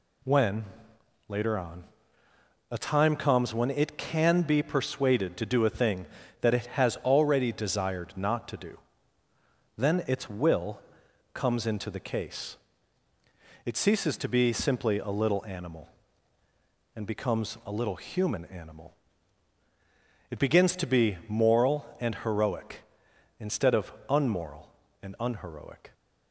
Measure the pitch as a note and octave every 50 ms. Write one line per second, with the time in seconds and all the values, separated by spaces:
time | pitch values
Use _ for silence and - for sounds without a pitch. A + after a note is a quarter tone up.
0 | _ _ _ _ _ C3 C#3 C#3+ A#2+ G2+ G2 A2 G#2+ - - - - - - _
1 | _ _ _ _ _ - G2+ G#2 G#2+ A2+ A2 G2 F2+ E2+ E2+ F2 E2+ - _ _
2 | _ _ _ _ _ _ _ _ _ _ _ _ _ _ B2 A2 - - D3+ D3
3 | D#3 D#3 D3+ - - D3 C3 B2 B2 A2+ A2+ A2+ A#2+ C3 B2+ C#3+ D3+ - - -
4 | - - - D#3+ D#3 E3+ E3+ F3+ E3+ C#3 D3+ D3 D3 - - C#3 - - - -
5 | C#3 C3 C3 A2+ G2 F2+ F2 - A2+ G2+ B2 A#2 A2 G#2+ - - B2+ A2 G2 F2+
6 | F#2+ - - - - - - _ - A#2+ A#2 A#2+ A2 - - - C3 A#2+ - -
7 | - B2+ C3+ D3 D#3 D3 C#3+ C3+ B2+ A#2+ G#2+ - A2 F#2+ - G#2 F#2+ F#2+ F#2+ F2+
8 | F2 - - F#2+ G2 G2+ A#2 A#2 - - - F2 - E2 - - _ _ _ _
9 | _ _ _ _ _ _ _ _ _ _ _ _ _ _ _ - A#2+ D3 E3+ F#3
10 | - - C3 - - - G#2 G#2 C3+ E3 B2 F2 F2 G2+ G#2+ - - - - -
11 | _ _ _ _ _ _ _ - - B2 A#2+ A#2 G#2 A#2 G#2+ G2 - G#2 F2 F#2+
12 | _ - - A2 F2 D#2+ - - - - - _ _ _ _ _ _ _ _ _
13 | _ _ _ _ _ _ _ _ _ - - - _ B2 A2+ - - G3 A3 G3+
14 | - D#3+ B2 - - A2+ A2 B2 B2 A#2+ A2+ - - D3+ C3 A#2 - A2+ G#2 G#2
15 | - G#2+ G2+ G#2 A2 A2 G#2 G2 - G#2 F#2+ F2+ F2 E2+ E2 D#2+ - - _ _
16 | _ _ _ _ _ _ _ _ _ _ _ _ _ _ _ _ _ _ _ A2+
17 | G#2+ G2+ G#2 - - - A2+ A2+ A2 - - - - G2+ G#2 G#2+ A#2+ G#2+ F#2 -
18 | - - - F3+ F#3+ E3+ A#2 E2+ E2+ - F#2+ F2 E2 D#2+ D#2 D#2 E2 - _ _
19 | _ _ _ _ _ _ _ _ _ _ _ _ _ _ _ _ _ _ _ _
20 | _ _ _ _ _ _ B2 G#2 C#3+ B2+ C3+ F3 F#3 F3 - - - B2 C3 B2
21 | A#2 G#2+ F#2+ E2 - G2 G#2+ A2 A2+ A2+ A2+ A#2 B2 C3+ D3 D3 - - - -
22 | B2 A#2 A2 - - A2+ G#2+ G2+ G#2+ G#2 F2+ D#2+ - - - - - _ _ _
23 | _ _ _ _ _ _ _ _ A2 G#2 - - - C3 A#2+ A2 G2 - - -
24 | - - C#3 D3+ D3 B2 G#2 F2+ E2 D2 D2 D2+ - - _ _ _ _ _ _
25 | - G2 F#2+ - A2+ B2 A#2+ - - F2 D#2+ D2+ D#2 E2 - - - - _ _
26 | _ _ _ _ _ _